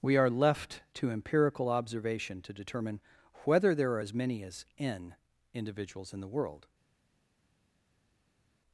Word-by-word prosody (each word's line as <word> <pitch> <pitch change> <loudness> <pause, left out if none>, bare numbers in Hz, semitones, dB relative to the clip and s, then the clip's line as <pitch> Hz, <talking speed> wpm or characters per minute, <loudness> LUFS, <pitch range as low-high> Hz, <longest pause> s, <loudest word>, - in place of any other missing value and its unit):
We 135 +1 +5
are 130 -2 +7
left 145 +4 +3
to 135 - -1
empirical 130 +4 +2
observation 115 -4 -2
to 100 - -12
determine 105 +1 -6 0.4
whether 180 +4 +6
there 140 -4 +2
are 115 - 0
as 105 -1 -5
many 120 -3 -2
as 90 -1 -11
n 95 -11 -5 0.4
individuals 105 -4 -8
in 100 - -8
the 95 - -10
world. - - -4
115 Hz, 130 wpm, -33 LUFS, 100-130 Hz, 0.4 s, are